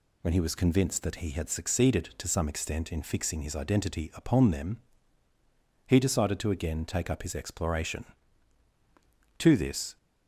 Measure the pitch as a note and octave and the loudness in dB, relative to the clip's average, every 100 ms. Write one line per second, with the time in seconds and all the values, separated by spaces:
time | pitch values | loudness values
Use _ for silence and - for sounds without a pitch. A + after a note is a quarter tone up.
0 | _ _ F2 F2+ D#2+ - F2+ F2 F2+ - | _ _ 0 2 2 2 2 4 2 -2
1 | E2 - D#2+ C#2+ D2 - - - C3 G2+ | -6 -6 -8 -6 -6 -6 -4 2 4 2
2 | - - - G2 D2+ - - D#2 D#2+ D#2+ | -4 -10 -4 -2 -2 -4 -4 -4 -4 -6
3 | - - - D#2+ D2 D2+ C#2+ G#2 F2+ - | -4 -4 -4 -6 -6 -6 0 0 0 -6
4 | D#2 - - B2+ A#2+ D2 D#2+ A#2+ _ _ | -8 -10 0 4 4 4 -6 -8 _ _
5 | _ _ _ _ _ _ _ _ _ C3 | _ _ _ _ _ _ _ _ _ 4
6 | C3 - G2+ G2 G#2+ F#2 E2+ D#2+ D#2+ F2 | 4 2 2 0 -2 0 -2 -2 -2 -4
7 | F2 D#2+ F#2 - - - E2 E2 D#2+ - | -2 -6 -6 -8 -10 -6 -2 -2 -4 -8
8 | - _ _ _ _ _ _ _ _ _ | -12 _ _ _ _ _ _ _ _ _
9 | _ _ _ _ E3 B2+ C#2 - - - | _ _ _ _ 6 6 2 -6 -10 -14
10 | _ _ | _ _